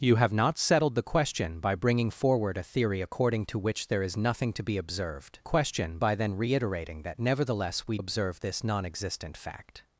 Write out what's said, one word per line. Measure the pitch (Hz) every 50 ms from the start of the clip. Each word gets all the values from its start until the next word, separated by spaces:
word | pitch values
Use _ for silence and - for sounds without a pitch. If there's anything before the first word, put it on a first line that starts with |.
| 135
You | 123 117
have | 110 120 104 104
not | 107 113 147 160
settled | - - - 170 156 156 147 120
the | 117 -
question | - - 165 147 - - - 107 80 82 82
by | - 101 98
bringing | 90 120 120 120 120 117 110
forward | - - - 131 131 120 107 98 90
a | 92 90
theory | - - 135 117 104 98 95 92
according | - - - 127 120 113 110 101
to | - - 110
which | 92 110 107 - -
there | - 117 98
is | 95 92 87
nothing | 104 107 120 117 - 131 117 104
to | - 101
be | 110 104
observed, | 95 85 82 87 98 95 82 76 69 - - - -
question | _ - - 165 143 - - - 95 82 80 82
by | 120 107 107
then | 101 110 107 98
reiterating | 95 113 117 131 139 120 101 95 85 80 - 80 78
that | 78 85 82 -
nevertheless | 117 123 135 131 147 123 117 101 95 87 85 - -
we | - 113
observe | 101 98 92 - 110 101 92 87
this | - - 98 - - -
non | 110 107 101 95
existent | 90 80 - 101 90 - - 82 78 76
fact. | - - 78 - - - - _ - _ _ _